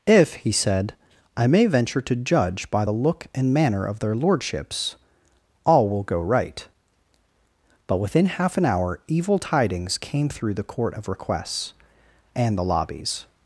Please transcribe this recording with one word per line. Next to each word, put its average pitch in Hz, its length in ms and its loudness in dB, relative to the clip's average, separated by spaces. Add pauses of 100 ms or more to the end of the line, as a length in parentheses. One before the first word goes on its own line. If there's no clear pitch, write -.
"If," 202 280 6
he - 160 -2
said, 101 420 0 (420)
"I 120 120 2
may 185 180 6
venture 131 360 0
to 127 140 -2
judge 120 540 0
by 104 160 0
the 104 80 0
look 131 420 -2
and 131 200 0
manner 113 340 2
of 104 140 -6
their 107 140 0
Lordships, 131 840 -4 (680)
all 139 240 4
will 101 140 -2
go 87 180 -2
right." 87 460 -2 (1200)
But 95 120 0
within 135 280 2
half 180 300 -2
an 185 80 2
hour 90 420 0
evil 175 320 0
tidings 95 600 0
came 147 320 -4
through 107 260 -4
the 101 80 -4
Court - 320 -4
of 110 120 -10
Requests - 680 -6 (600)
and 117 220 0
the 90 80 -2
lobbies. 78 600 -4 (200)